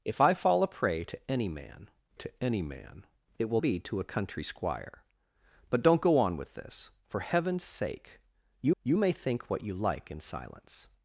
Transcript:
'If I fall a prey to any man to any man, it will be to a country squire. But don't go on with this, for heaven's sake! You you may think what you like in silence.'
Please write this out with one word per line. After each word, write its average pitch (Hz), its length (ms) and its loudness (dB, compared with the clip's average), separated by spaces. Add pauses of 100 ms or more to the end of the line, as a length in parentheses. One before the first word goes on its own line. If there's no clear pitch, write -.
'If - 160 -6
I 151 140 8
fall 180 300 2
a 190 40 2
prey 85 360 -2
to - 160 -10 (100)
any 123 180 0
man 73 420 -10 (260)
to - 160 -12 (100)
any 117 180 0
man, - 440 -10 (320)
it 113 80 0
will 113 140 2
be 107 200 2
to - 200 -4
a 90 40 -2
country 95 400 -4
squire. - 600 -6 (680)
But 120 120 2
don't 165 200 6
go 165 160 6
on 92 180 4
with 67 180 -8
this, - 360 -8 (160)
for - 140 -4
heaven's 175 440 -2
sake! - 560 -8 (400)
You 139 220 4
you 147 140 2
may 196 160 4
think - 380 -4
what - 140 -2
you 104 100 -4
like 92 360 -2
in 76 100 -8
silence.' - 680 -12 (160)